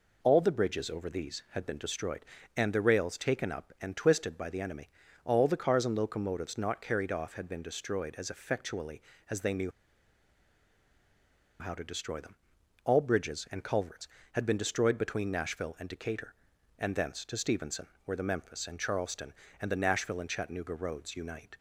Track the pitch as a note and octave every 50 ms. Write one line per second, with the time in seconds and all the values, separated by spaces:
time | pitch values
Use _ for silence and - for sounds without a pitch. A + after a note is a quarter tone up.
0 | _ _ _ _ _ B2 C#3 E3+ E3+ G3 D3 A2+ G2+ F2+ - D#2+ - - D#2+ E2
1 | E2+ F2 - F#2+ D#2 C2+ - - - _ - F#2+ F#2 - D2+ D2 - - - -
2 | - F2+ D2 - - - - - - - _ - A2+ G#2 G2+ G#2+ G2+ A#2 A2+ G#2
3 | E2+ F2 - - - C3+ C3+ - - F#2+ D2 C#2 - _ - _ - F#2+ F#2+ -
4 | - D#3+ D#3+ D3+ - G2 E2 E2+ F2 E2+ E2+ F#2 F#2+ G2 D#2+ D2 C#2 _ _ _
5 | - - - - _ - A#2+ A#2 C3 C#3+ F3+ - - C#3 B2+ B2+ A#2 B2 A2 G#2+
6 | G#2+ G#2+ - A2 G2+ G2 F#2 E2+ E2 - - - G#2 G#2 - - - - A#2+ G2+
7 | G2 F#2 G2 E2 D#2+ D#2+ - G2 F#2+ F2 F2+ E2+ E2 E2+ - - - - G2+ F#2+
8 | E2+ D#2 - - F#2 - - - - - C3 - - - - F#2+ D#2 D#2 D2+ -
9 | _ - - - _ - A2+ F#2+ F2+ G2+ G2 F#2+ F#2+ F2+ - _ _ _ _ _
10 | _ _ _ _ _ _ _ _ _ _ _ _ _ _ _ _ _ _ _ _
11 | _ _ _ _ _ _ _ _ _ _ _ - E2+ F2+ E2+ - E2 D2+ - -
12 | - - D#2+ D2+ - - G2 _ _ _ _ _ _ _ _ _ _ - B2 D3
13 | D3 B2 A#2 G2+ E2+ E2 D2+ - - - - F#2+ - - A#2+ G#2+ F#2 E2 - -
14 | - - - - - _ - A#2+ A#2 A2 A2 G2+ G#2 - - - A#2 A#2 A2+ A2+
15 | A2 - - G#2+ G2+ G2 F#2+ F2 D#2+ - - - F#2 E2 E2 - F2+ F2+ F#2 -
16 | - A#2 A2 - - - - _ _ _ _ _ _ _ _ - A2 G2+ F#2+ F#2+
17 | E2+ C#2 - - - - - A2+ - - A2+ F#2+ D#2 D2 - - - - _ _
18 | _ - F#2+ F2 F#2 G2 F#2+ E2+ - - - - - E2 E2+ E2+ - - G2+ F#2
19 | F2+ - - - C#2+ C#2 - - - - - - - G2+ F#2+ F#2 F#2+ F#2 F#2 F2+
20 | - - G2 F2+ F2 E2+ - - F2 D#2 E2+ F2+ E2+ F2+ E2+ D#2 F2+ F2 D#2+ C#2+
21 | C#2+ - - F2 E2 E2 E2 D2+ - _ - -